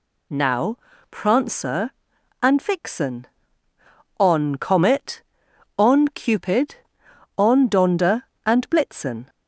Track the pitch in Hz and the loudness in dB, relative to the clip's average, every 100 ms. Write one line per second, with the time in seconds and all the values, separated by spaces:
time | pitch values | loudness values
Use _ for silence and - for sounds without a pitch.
0 | _ _ _ 139 139 123 170 240 _ _ | _ _ _ -2 0 0 -4 -8 _ _
1 | _ - 208 247 240 - 139 143 233 _ | _ -4 0 0 0 -8 -6 -4 -6 _
2 | _ _ _ _ 254 277 - 381 - - | _ _ _ _ 0 0 -2 -6 -8 -6
3 | 139 123 131 _ _ _ _ _ _ _ | -6 -6 -14 _ _ _ _ _ _ _
4 | _ - 190 160 147 139 - 185 180 269 | _ 0 2 2 -2 -4 -2 2 2 0
5 | - - _ _ _ _ _ - 214 277 | -4 -18 _ _ _ _ _ 0 2 4
6 | 294 - - 214 - 208 294 - _ _ | 2 -2 -2 -2 0 -2 -2 -10 _ _
7 | _ - _ - 208 262 254 196 185 175 | _ -20 _ -2 2 4 4 2 2 2
8 | 175 226 _ _ - 240 - 330 277 - | 0 -2 _ _ -2 -2 0 -2 -2 -8
9 | 139 117 123 _ | -8 -8 -12 _